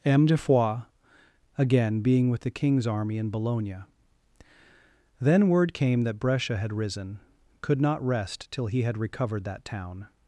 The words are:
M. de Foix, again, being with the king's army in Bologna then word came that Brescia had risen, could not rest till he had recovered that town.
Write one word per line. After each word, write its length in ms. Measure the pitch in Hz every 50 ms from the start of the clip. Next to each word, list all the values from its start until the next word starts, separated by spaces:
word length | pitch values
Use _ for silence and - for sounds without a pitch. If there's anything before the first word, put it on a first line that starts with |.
| _
M. 200 | 143 139 143 151
de 120 | 156 160
Foix, 440 | 147 - - 135 123 117 110 110 120 113 _ _ _ _ _ _ _ _ _ _ _ _ _ _
again, 440 | - 139 123 131 123 117 107 107 110
being 300 | 107 127 127 127 123 123
with 120 | 120 113
the 80 | - 127
king's 360 | - - 151 143 139 131 113
army 320 | 117 107 107 107 107 107 110
in 120 | 110 107
Bologna 480 | 101 107 110 117 120 113 107 101 92 95 95 _ _ _ _ _ _ _ _ _ _ _ - _ _ _ _ _ _ _ _ _ _ _ _ _ _ _
then 280 | 123 139 165 196 208 190
word 260 | 175 180 175 170 -
came 300 | - 143 127 123 120 117
that 160 | 117 110 107
Brescia 360 | - 127 131 131 - - 123
had 160 | 95 107 107
risen, 460 | 107 107 110 101 92 101 95 95 104 - - _ _ _ _ _ _ _
could 200 | - - 147 135
not 240 | 143 147 156 - 131
rest 460 | 127 127 113 101 - - - - _
till 160 | - - 123
he 160 | 107 98 127
had 140 | 113 117 113
recovered 480 | 107 113 107 - - 135 107 110 104 95
that 200 | 101 95 - _
town. 420 | - 113 101 90 90 90 92 101 - _ _ _